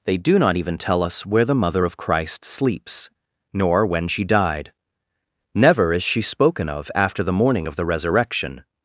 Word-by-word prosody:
They 95 - 0
do 180 - +3
not 95 - +3
even 85 -1 -4
tell 90 -1 0
us 85 0 -3
where 110 +4 +3
the 140 - +1
mother 95 -6 +1
of 85 - -2
Christ - - -3
sleeps, - - -3 0.4
nor 100 +2 +2
when 85 -2 -2
she 100 +4 -2
died. 90 -8 0 0.8
Never 85 - +5
is 85 +2 0
she 115 - 0
spoken 105 - +1
of 75 0 -8
after - - 0
the 95 - -2
morning 115 -4 +1
of 75 -3 -8
the 85 - -3
resurrection. 75 -4 -1
90 Hz, 185 wpm, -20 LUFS, 85-105 Hz, 0.8 s, Never